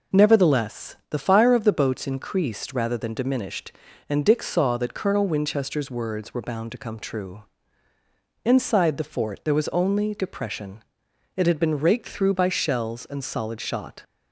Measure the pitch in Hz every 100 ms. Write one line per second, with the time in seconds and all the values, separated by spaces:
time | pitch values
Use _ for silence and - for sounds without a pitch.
0 | _ 190 208 220 170 131 107 - - -
1 | _ 143 - 196 240 240 208 165 135 131
2 | - 135 - 190 147 104 - 127 117 117
3 | 113 113 127 131 95 - - - - -
4 | _ 147 147 226 - - 135 120 123 -
5 | 202 202 202 151 151 143 135 151 139 120
6 | 113 107 107 123 113 113 113 110 117 110
7 | - 110 95 101 - _ _ _ _ _
8 | _ _ _ _ 240 254 - 208 170 143
9 | 151 - 107 - - 147 147 175 185 202
10 | 208 208 - - 104 - 101 104 _ _
11 | _ _ _ - 175 156 165 147 156 240
12 | - - 196 190 185 - - 123 113 117
13 | - 143 131 135 110 113 - 110 82 -
14 | - _ _